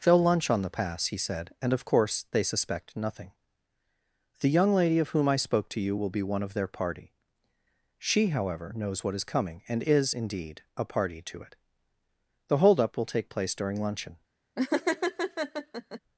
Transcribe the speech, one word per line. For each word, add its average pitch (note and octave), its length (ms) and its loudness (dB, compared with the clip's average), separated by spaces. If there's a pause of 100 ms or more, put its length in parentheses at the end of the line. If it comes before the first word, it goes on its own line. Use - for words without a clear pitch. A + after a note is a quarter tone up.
"They'll F3 180 8
lunch E3+ 280 2
on G#2 140 2
the F#2 80 -4
pass," E2+ 360 -4
he G2+ 100 -4
said, F2 440 -6
"and, B2+ 120 0
of B2+ 120 -4
course, - 460 2
they G#2+ 120 0
suspect - 520 -6
nothing. G#2+ 380 -8 (1040)
The C#3 100 2
young F3+ 240 4
lady E3+ 240 4
of D#3+ 120 0
whom C#3+ 200 4
I C#3 60 4
spoke A2+ 340 0
to A2+ 120 -4
you G2 140 0
will G#2 160 -2
be G2+ 140 -2
one G2+ 200 -2
of G2 100 -8
their G2+ 160 -2
party. - 420 -6 (880)
She, - 300 2
however, G2 480 -2
knows G2+ 280 -4
what G2 120 -2
is G2 80 -6
coming, F#2 440 -2
and A#2 140 -2
is, C#3+ 320 2
indeed, G2 520 -6 (120)
a A2+ 80 -4
party F2 380 -2
to - 200 -14
it. - 140 -20 (920)
The D3 80 4
holdup D#3 400 6
will A2+ 80 0
take - 240 -4
place F#2+ 260 -4
during G2+ 260 -2
luncheon." G#2 360 -6 (2000)